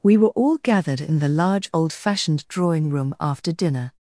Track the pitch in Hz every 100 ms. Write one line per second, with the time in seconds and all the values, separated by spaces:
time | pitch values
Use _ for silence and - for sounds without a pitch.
0 | 202 214 214 - 269 320 - 202 156 135
1 | 151 156 143 151 180 196 - 165 160 -
2 | 208 196 - 151 - 185 175 160 151 143
3 | 135 - 151 139 - 165 175 131 123 _
4 | _